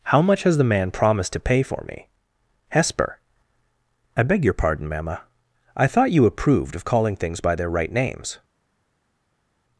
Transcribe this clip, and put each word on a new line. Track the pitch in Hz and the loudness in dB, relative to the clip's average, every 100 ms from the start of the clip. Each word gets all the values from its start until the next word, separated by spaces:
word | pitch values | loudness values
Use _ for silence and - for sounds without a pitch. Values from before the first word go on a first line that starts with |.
"How | - 139 | 2 2
much | 185 196 | 4 2
has | 185 156 | 2 2
the | |
man | 127 101 92 | 2 2 -2
promised | - 107 107 90 | 0 0 2 -2
to | 82 | -4
pay | - 127 | 0 0
for | 131 - 50 | 0 -6 -10
me?" | 50 - _ _ _ _ _ _ | -16 -20 _ _ _ _ _ _
"Hesper!" | 151 165 - - - _ _ _ _ _ _ _ _ _ - | 0 0 -2 -4 -6 _ _ _ _ _ _ _ _ _ -2
"I | |
beg | 123 202 | 0 2
your | 120 | 2
pardon, | - 80 78 76 | 2 -2 -2 -6
mamma. | 78 80 87 - _ _ _ _ - | -6 -6 -10 -12 _ _ _ _ -2
I | |
thought | 139 233 262 | 0 2 2
you | 170 | 4
approved | 110 - - 117 67 | 4 4 2 2 0
of | - | -10
calling | - 117 110 | -2 0 0
things | 98 82 85 | -2 -6 -2
by | 87 | -2
their | 82 87 | -2 -2
right | 85 82 | -2 -2
names!" | 113 131 - - - _ _ _ _ _ _ _ _ _ _ _ _ _ | -2 -4 -8 -14 -14 _ _ _ _ _ _ _ _ _ _ _ _ _